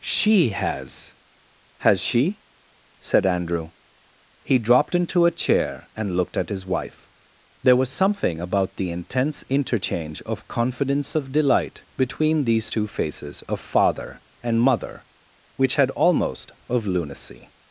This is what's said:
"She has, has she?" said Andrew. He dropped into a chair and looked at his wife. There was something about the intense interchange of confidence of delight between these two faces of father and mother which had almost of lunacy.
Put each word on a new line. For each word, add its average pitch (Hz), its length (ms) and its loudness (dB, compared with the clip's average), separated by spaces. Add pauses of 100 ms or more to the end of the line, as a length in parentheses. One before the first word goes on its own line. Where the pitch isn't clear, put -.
"She 196 460 2
has, 78 640 -4 (680)
has 104 220 4
she?" 151 400 0 (580)
said 98 280 2
Andrew. 85 420 -2 (720)
He - 160 0
dropped 120 380 2
into 175 320 2
a 170 40 4
chair 80 640 -2
and 101 220 -2
looked 90 200 -2
at 90 120 -2
his 95 160 -6
wife. 78 460 -6 (500)
There 127 140 6
was 127 160 2
something 107 500 2
about 95 360 0
the 92 120 -2
intense 127 580 -2
interchange 98 760 -2
of - 240 -6
confidence 131 680 -2
of 135 180 -4
delight 131 520 0 (140)
between 156 480 0
these 113 260 2
two 107 180 -2
faces 76 560 -4
of 107 160 -4
father - 600 0 (200)
and 117 200 0
mother 110 440 0 (520)
which 131 180 2
had 131 160 2
almost 123 600 0 (140)
of 120 200 0
lunacy. 73 680 -4 (180)